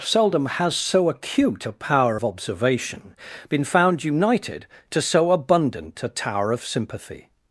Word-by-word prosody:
Seldom 205 Hz, -10 st, +3 dB
has 175 Hz, +2 st, -1 dB
so 185 Hz, -3 st, +2 dB
acute 260 Hz, -, -1 dB
a 110 Hz, -, -6 dB
power 125 Hz, 0 st, +1 dB
of 110 Hz, +1 st, -6 dB
observation 125 Hz, +1 st, -3 dB, 0.3 s
been 150 Hz, -1 st, 0 dB
found 175 Hz, 0 st, +3 dB
united 195 Hz, +9 st, 0 dB, 0.2 s
to -, -, 0 dB
so 170 Hz, 0 st, +3 dB
abundant 140 Hz, -, 0 dB
a -, -, -3 dB
tower 100 Hz, +2 st, -3 dB
of 120 Hz, -, -3 dB
sympathy. 115 Hz, -4 st, -7 dB
150 Hz, 145 wpm, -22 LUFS, 120-180 Hz, 0.3 s, Seldom